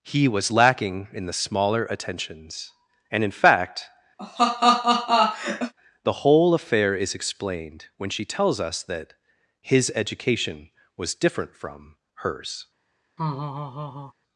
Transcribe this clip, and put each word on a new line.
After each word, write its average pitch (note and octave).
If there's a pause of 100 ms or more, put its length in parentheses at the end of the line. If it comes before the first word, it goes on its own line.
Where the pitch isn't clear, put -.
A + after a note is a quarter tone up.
"He C#3+
was G#2
lacking A2
in G2
the F2
smaller G#2
attentions;" E2 (400)
and, A2
in G2+
fact, G2+ (2250)
the -
whole E3
affair G#2
is F#2+
explained E2 (140)
when G2
she G#2
tells F#3
us E2+
that E2 (480)
"his C3
education G#2 (260)
was F2+
different -
from" D2 (180)
hers. - (1700)